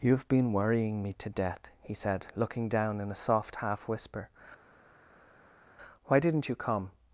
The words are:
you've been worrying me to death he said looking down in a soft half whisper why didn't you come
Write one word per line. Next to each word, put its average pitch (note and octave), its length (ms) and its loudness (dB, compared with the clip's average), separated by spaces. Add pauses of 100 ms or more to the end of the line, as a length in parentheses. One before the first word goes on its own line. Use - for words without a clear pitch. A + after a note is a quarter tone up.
you've B2+ 240 4
been B2+ 240 2
worrying G#2+ 520 2
me G2+ 160 -4
to - 100 -8
death F#2+ 400 -4 (100)
he - 140 -10
said G2 320 -2 (100)
looking A2+ 320 -2
down G#2+ 320 0
in G2+ 120 -6
a F#2+ 120 0
soft A2 340 2
half G#2 300 -4
whisper A2 420 -4 (1800)
why D3 140 4
didn't D#3 300 2
you B2 60 -2
come G2 360 -2 (240)